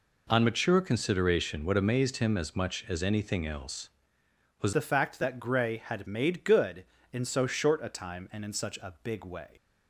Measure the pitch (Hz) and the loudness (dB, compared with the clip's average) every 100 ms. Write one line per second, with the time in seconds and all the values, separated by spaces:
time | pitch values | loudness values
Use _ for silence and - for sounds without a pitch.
0 | _ _ - 113 117 113 - 180 185 120 | _ _ 2 4 4 4 4 4 4 0
1 | - 92 90 87 - 78 80 101 98 127 | 2 2 4 2 0 -4 0 2 4 2
2 | 135 - 113 104 80 95 92 - - 82 | 0 0 0 0 -2 -2 -2 -4 -6 -2
3 | 95 107 104 98 78 73 65 - - _ | 0 0 0 -2 -2 -6 -8 -12 -12 _
4 | _ _ _ _ _ _ - 151 - 139 | _ _ _ _ _ _ 0 0 0 0
5 | 143 - 135 127 117 131 117 113 - 110 | 0 -2 -4 -4 -2 0 0 -4 -6 -8
6 | 98 107 151 175 - 208 104 87 - _ | -6 -2 -2 -2 4 4 4 -6 -18 _
7 | _ 123 123 135 127 - 151 156 117 - | _ -6 -2 0 0 2 2 2 -2 -8
8 | 90 90 92 107 104 101 107 - 98 87 | -8 -10 -10 -10 -8 -6 -6 -8 -14 -10
9 | 120 107 92 87 69 - _ _ | -8 -8 -8 -12 -12 -20 _ _